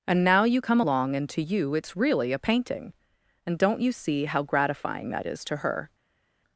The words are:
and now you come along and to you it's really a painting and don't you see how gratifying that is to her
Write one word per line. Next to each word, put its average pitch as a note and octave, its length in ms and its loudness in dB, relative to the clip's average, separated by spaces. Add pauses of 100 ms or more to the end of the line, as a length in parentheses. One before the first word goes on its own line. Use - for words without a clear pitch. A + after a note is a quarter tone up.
and F3+ 160 4
now F#3 200 6
you A#3+ 180 2
come A#3 200 2
along C#3 380 2
and C#3 160 -2
to E3 100 -2
you D#3 340 -2
it's D#3 220 -4
really F3 380 0
a C#3 60 -4
painting - 540 -2 (520)
and F3 120 -2
don't G3 220 2
you B3 140 0
see C#3+ 320 -2
how D3 180 -2
gratifying C#3 680 -2
that - 140 -6
is - 200 -8
to D3+ 120 -6
her - 320 -4 (680)